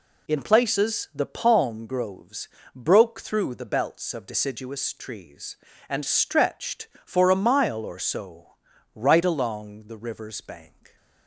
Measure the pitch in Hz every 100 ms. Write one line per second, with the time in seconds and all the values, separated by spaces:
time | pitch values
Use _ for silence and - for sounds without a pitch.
0 | _ _ - 151 - 220 240 - 220 -
1 | - 143 - - 233 220 127 110 113 131
2 | 110 92 92 - - _ - 135 120 196
3 | 226 - - 214 165 117 113 139 107 -
4 | - 117 101 117 143 117 127 139 - -
5 | - 110 82 71 - - _ - - 143
6 | 143 - - 320 - - - - - -
7 | - 185 180 190 214 277 196 113 107 87
8 | - 120 98 85 - _ _ _ _ 110
9 | 123 165 180 151 120 107 104 104 107 110
10 | 117 107 107 - - 85 80 _ - _
11 | _ _